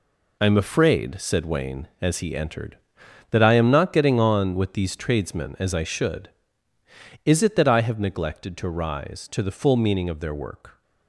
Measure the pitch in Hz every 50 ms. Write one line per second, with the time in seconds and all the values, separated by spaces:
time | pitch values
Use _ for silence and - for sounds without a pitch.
0 | _ _ _ _ _ _ _ _ 104 104 104 104 98 - - 165 160 160 117 73
1 | 55 64 78 98 - - - 87 80 80 80 69 65 65 65 67 76 - _ _
2 | 92 90 85 - - 80 65 71 78 78 - - - - - _ _ _ _ _
3 | - - - - _ _ - 113 110 110 117 117 113 120 135 151 180 180 - 165
4 | 143 143 127 117 113 110 107 101 98 95 90 92 95 - - 107 98 90 - -
5 | - - 123 110 92 - - 87 69 65 - - 95 95 90 82 80 - - -
6 | 135 98 80 95 95 - _ _ _ _ _ _ _ _ _ _ _ _ - -
7 | - - - - _ 151 156 160 226 208 - - 151 135 117 117 113 120 117 110
8 | 101 98 - - 82 76 76 _ - 98 87 - - 90 82 85 82 80 73 69
9 | - - - - - - - - 101 95 - - - 147 131 120 113 107 101 95
10 | 90 87 82 76 85 78 76 73 67 50 - _ - - _ _ _ _ _ _
11 | _